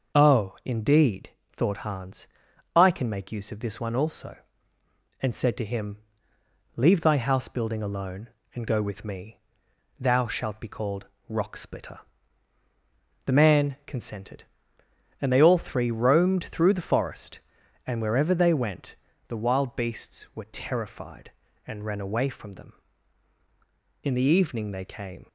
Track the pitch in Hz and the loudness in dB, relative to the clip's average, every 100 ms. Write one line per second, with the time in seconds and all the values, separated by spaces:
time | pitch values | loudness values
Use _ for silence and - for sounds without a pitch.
0 | _ 147 147 127 95 - - 117 110 151 | _ 6 6 6 2 -8 -4 -2 4 6
1 | 139 95 - _ _ - 113 101 110 95 | 6 2 -12 _ _ -4 -2 -2 -6 -6
2 | 92 - - _ _ _ _ 170 185 180 | -8 -14 -18 _ _ _ _ 4 4 4
3 | 120 101 - 107 - 107 120 - 113 117 | -2 -2 -4 -8 -8 -8 -6 -4 -4 0
4 | 156 - - 104 _ _ _ _ _ _ | -2 -4 -10 -16 _ _ _ _ _ _
5 | _ _ 127 - 131 113 104 113 104 104 | _ _ -4 0 -2 -2 -4 -4 -6 -10
6 | _ _ _ _ _ _ _ - 143 185 | _ _ _ _ _ _ _ 2 4 6
7 | 156 147 120 131 - - 113 110 104 101 | 4 2 2 0 0 -4 -4 -2 -4 -4
8 | 95 95 117 _ _ 123 113 110 101 98 | -6 -8 -12 _ _ -8 -2 0 0 -4
9 | 107 95 104 _ _ _ _ _ _ _ | -8 -8 -12 _ _ _ _ _ _ _
10 | 123 123 117 - 110 104 110 - 104 98 | 0 2 0 -4 -6 -6 -12 -6 -6 -6
11 | - _ - 110 101 - - 98 - - | -10 _ -6 -4 -4 -8 -10 -12 -14 -18
12 | _ _ _ _ _ _ _ _ _ _ | _ _ _ _ _ _ _ _ _ _
13 | _ _ - 131 156 147 143 131 - 123 | _ _ 0 4 6 4 0 -6 -10 -8
14 | - 101 98 - - _ _ _ _ _ | -6 -10 -14 -18 -20 _ _ _ _ _
15 | _ _ 135 131 160 180 - 131 120 113 | _ _ 2 6 8 6 0 -2 -2 0
16 | 123 151 185 190 - - 170 185 - 123 | 4 4 4 0 -4 2 2 2 2 0
17 | 87 - - - _ _ _ _ - 117 | 0 -8 -12 -14 _ _ _ _ -6 -4
18 | 110 120 156 175 175 156 113 90 - - | 0 0 2 2 2 2 -2 -6 -14 -20
19 | _ _ _ 113 117 131 135 - 117 113 | _ _ _ -4 0 0 0 -2 -4 -4
20 | - - - - 101 - - 123 104 - | -8 -10 -10 -12 -8 -8 -4 -4 -6 -10
21 | 80 64 - _ _ _ - 107 107 104 | -14 -14 -20 _ _ _ -12 -8 -6 -4
22 | 98 110 135 - 104 92 - _ _ _ | -2 -2 -2 -4 -14 -14 -18 _ _ _
23 | _ _ _ _ _ _ _ _ _ _ | _ _ _ _ _ _ _ _ _ _
24 | 143 127 131 180 165 117 107 95 95 - | -2 0 4 4 2 -2 -6 -6 -10 -10
25 | 98 92 - | -12 -12 -16